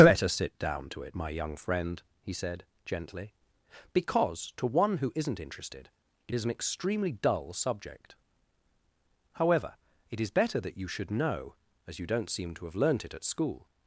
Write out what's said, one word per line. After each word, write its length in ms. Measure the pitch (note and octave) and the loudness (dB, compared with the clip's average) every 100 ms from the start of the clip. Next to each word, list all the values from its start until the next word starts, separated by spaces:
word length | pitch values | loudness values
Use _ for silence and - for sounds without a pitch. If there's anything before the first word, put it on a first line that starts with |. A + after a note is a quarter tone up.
"Better 240 | E3 G2 F#2 | 10 10 2
sit 300 | - E2+ _ | 0 -2 _
down 320 | D#2+ D2 C#2 | -2 -2 -6
to 140 | - | -10
it, 120 | C#2 | -6
my 160 | F2 D#2 | -4 -4
young 260 | D#2 D#2+ D2+ | -2 -4 -6
friend," 460 | - F2+ E2+ F2 _ _ | -2 0 0 -6 _ _
he 100 | - | -10
said, 320 | F2+ F2+ F2+ - _ - | -4 -4 -6 -12 _ -6
gently. 480 | F2 E2 F2+ G#2 _ _ _ _ - - | -6 -6 -10 -12 _ _ _ _ -20 -2
"Because, 600 | F3+ - A#3 A#2 E2+ - - | -2 2 2 2 0 -10 -4
to 100 | B2 | 0
one 320 | C3 G#3 F3+ | 2 2 2
who 140 | C3 | 0
isn't 260 | D#3 D3 G2+ | 0 -2 -4
interested, 500 | C#2+ - - C2 - _ _ _ - | -6 -10 -12 -14 -18 _ _ _ -6
it 80 | |
is 100 | A#2+ | -2
an 80 | A2+ | -2
extremely 600 | - - - F#3 G#3+ F#3+ | -4 -6 -2 -2 0 -2
dull 420 | A2 C3+ F#2 C#2+ | 2 2 2 -4
subject. 640 | - C3 G#2+ - - - - _ _ _ _ _ _ _ _ _ _ _ | -4 -2 -2 -6 -14 -20 -20 _ _ _ _ _ _ _ _ _ _ _
However, 420 | - E3+ E3 - - _ _ _ | 2 4 4 2 -12 _ _ _
it 100 | G#2+ | -4
is 120 | G#2+ | 2
better 280 | F3 A#3 A#2+ | 4 4 0
that 180 | F#2+ - | -4 -6
you 100 | F#2 | -6
should 240 | - G2 | -4 -2
know 440 | G#2+ D#3 E2 C2+ - _ _ - | 0 0 -2 -6 -14 _ _ -14
as 120 | E2+ | -8
you 60 | E2 | 0
don't 240 | A#2 G2 | 0 0
seem 240 | - F2 D#2+ | -6 -6 -6
to 100 | E2+ | -8
have 100 | F2 | 2
learnt 300 | D3 C3+ - | 2 2 -2
it 80 | |
at 100 | - | -8
school. 440 | - - D3+ C2+ - _ | -8 -2 -4 -4 -14 _